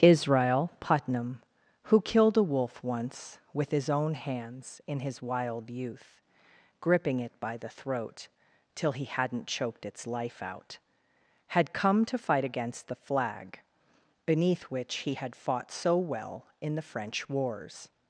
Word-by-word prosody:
Israel 140 -3 +8
Putnam, 125 -6 0 0.4
who 220 0 +7
killed 220 +1 +6
a 220 - +8
wolf 135 - 0
once 125 +2 -5 0.2
with 145 0 -1
his 145 -4 +1
own 150 +2 +2
hands 125 -3 -8
in 145 -2 -3
his 135 -2 -6
wild 120 -2 -3
youth, 120 -1 -9 0.6
gripping 165 -6 +3
it 120 -1 -8
by 115 - -4
the 115 -1 -9
throat 125 -4 -6 0.5
till 150 -3 0
he 135 +2 -5
hadn't 130 -2 -2
choked 115 -2 -3
its 105 - -10
life 120 0 -5
out, - - -9 0.7
had 170 -5 +4
come 200 +2 +5
to 250 +2 -2
fight 145 - +2
against 125 -2 -4
the 125 - -5
flag 105 -8 -3 0.7
beneath 170 +2 +3
which 130 -1 -4
he 140 - -2
had 130 -2 -6
fought 130 -3 -3
so 175 -1 +3
well 175 -6 -3 0.2
in 150 0 -3
the 160 - -3
French 115 -6 -5
wars. 130 -6 -4
130 Hz, 150 wpm, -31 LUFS, 120-155 Hz, 0.7 s, Israel